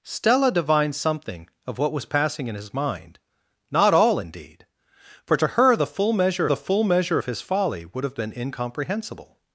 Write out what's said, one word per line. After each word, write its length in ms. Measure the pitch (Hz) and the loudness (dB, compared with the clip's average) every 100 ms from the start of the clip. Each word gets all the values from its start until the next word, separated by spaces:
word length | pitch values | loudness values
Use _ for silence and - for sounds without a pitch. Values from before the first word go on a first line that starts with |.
Stella 480 | - - 220 262 269 | -12 -2 2 4 2
divined 440 | 180 147 151 147 | 0 2 2 2
something 520 | 135 156 156 - 87 82 _ - | 0 -2 -2 -6 -12 -14 _ -8
of 100 | 117 | -2
what 160 | 147 | -2
was 120 | 143 | -2
passing 420 | - 143 151 - 120 | -2 -2 -2 -2 -6
in 80 | |
his 180 | 104 101 | -6 -6
mind; 460 | 131 143 87 82 - _ _ _ _ _ | -4 -4 -4 -10 -20 _ _ _ _ _
not 240 | 147 202 | 2 6
all, 260 | 170 233 156 | 6 4 2
indeed, 480 | 85 85 78 _ - _ _ _ - - - | -4 -12 -16 _ -20 _ _ _ -20 -20 -2
for 100 | 156 | 2
to 120 | 151 | 2
her 280 | - 262 220 | 4 4 4
the 100 | 143 | 0
full 260 | - 208 | 0 0
measure 340 | 214 185 180 147 | 2 0 0 0
the 100 | 131 | 0
full 260 | - 202 | 0 0
measure 360 | 214 175 175 156 | 2 2 2 -2
of 80 | |
his 160 | 120 113 | -2 -8
folly 440 | - 190 185 92 85 | -4 -2 -2 -4 -8
would 160 | 127 | -6
have 120 | 139 | -6
been 180 | - 110 117 | -4 -6 -4
incomprehensible. 1040 | 131 131 120 - 143 214 - 82 76 _ _ | -6 -4 -6 -4 -4 -4 -6 -14 -14 _ _